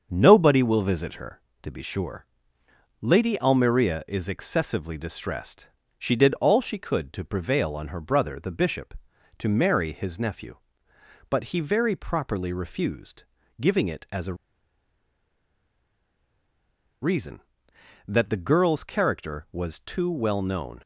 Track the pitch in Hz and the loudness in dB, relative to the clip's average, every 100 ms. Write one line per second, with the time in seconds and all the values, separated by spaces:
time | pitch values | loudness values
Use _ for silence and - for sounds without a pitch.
0 | _ 90 135 208 156 135 120 110 95 85 | _ 6 10 10 10 6 4 2 2 0
1 | 85 - 60 - _ _ - 67 71 95 | -4 -10 -14 -16 _ _ -12 -12 -8 -6
2 | 82 - _ _ _ _ _ _ _ _ | -6 -8 _ _ _ _ _ _ _ _
3 | 110 190 226 208 131 131 123 123 107 80 | 4 4 4 0 4 4 4 4 2 0
4 | - 98 87 92 - 165 - - 78 78 | -4 -6 -4 -6 -2 -2 -2 -4 -4 -8
5 | 80 - 98 67 - - - _ _ _ | -8 -6 -6 -8 -10 -16 -20 _ _ _
6 | - 117 139 135 135 220 - 190 - 101 | -2 4 4 4 4 4 0 -10 -4 -4
7 | 71 - 82 98 87 139 85 73 78 85 | -4 -10 -6 -6 -2 -2 -2 -4 -8 -10
8 | 78 139 78 69 92 82 175 - - - | -2 -2 -2 -6 -10 -2 -4 -4 -12 -16
9 | - _ _ _ 113 104 180 139 80 78 | -16 _ _ _ 0 2 2 2 -2 -6
10 | 95 87 113 - - - _ _ _ _ | -8 -4 -6 -6 -14 -18 _ _ _ _
11 | - - _ 131 117 175 147 208 233 196 | -20 -20 _ -2 -2 -4 0 0 0 -2
12 | - 165 135 101 90 90 87 - 160 71 | -4 -4 -2 -4 -2 -4 -6 -4 -4 -4
13 | - - _ _ _ - 143 147 98 78 | -14 -20 _ _ _ -2 0 0 -2 -6
14 | - 95 87 87 _ _ _ _ _ _ | -8 -6 -6 -8 _ _ _ _ _ _
15 | _ _ _ _ _ _ _ _ _ _ | _ _ _ _ _ _ _ _ _ _
16 | _ _ _ _ _ _ _ _ _ _ | _ _ _ _ _ _ _ _ _ _
17 | 143 175 85 53 _ _ _ _ - - | -2 -2 -4 -16 _ _ _ _ -20 -20
18 | - 107 110 104 85 165 180 156 - - | 0 0 2 -2 2 2 4 0 -4 -2
19 | 170 92 80 76 - 87 87 - - - | 0 -2 -6 -10 -8 -6 -4 -6 -6 -4
20 | 175 160 110 101 95 92 65 58 | -4 -2 0 0 -2 -2 -6 -12